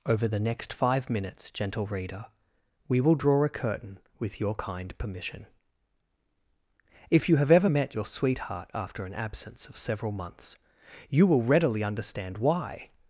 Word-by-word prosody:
Over 115 Hz, 0 st, +2 dB
the 105 Hz, -2 st, -2 dB
next 115 Hz, +2 st, -2 dB
five 130 Hz, +1 st, +1 dB
minutes, 100 Hz, -6 st, -4 dB
gentle 105 Hz, +1 st, -4 dB
reader, 95 Hz, +1 st, -7 dB, 0.6 s
we 125 Hz, -, +3 dB
will 160 Hz, +6 st, +6 dB
draw 145 Hz, -1 st, +4 dB
a 150 Hz, -, +2 dB
curtain 105 Hz, -6 st, -6 dB, 0.2 s
with 105 Hz, -4 st, -6 dB
your 105 Hz, 0 st, -1 dB
kind 90 Hz, -3 st, -8 dB
permission. 95 Hz, -6 st, -8 dB, 1.6 s
If 165 Hz, +2 st, +5 dB
you 165 Hz, -, +7 dB
have 145 Hz, +2 st, +3 dB
ever 180 Hz, +4 st, +9 dB
met 145 Hz, -, +1 dB
your 110 Hz, -, -3 dB
sweetheart 130 Hz, -7 st, -3 dB
after 105 Hz, -2 st, -6 dB
an 95 Hz, -, -11 dB
absence 110 Hz, -2 st, -5 dB
of -, -, -11 dB
several 110 Hz, 0 st, 0 dB
months, 90 Hz, -4 st, -7 dB, 0.5 s
you 170 Hz, +8 st, +7 dB
will 150 Hz, -10 st, +5 dB
readily 135 Hz, -3 st, +4 dB
understand 105 Hz, -2 st, -5 dB
why! 155 Hz, +8 st, -1 dB
110 Hz, 155 wpm, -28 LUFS, 100-140 Hz, 1.6 s, ever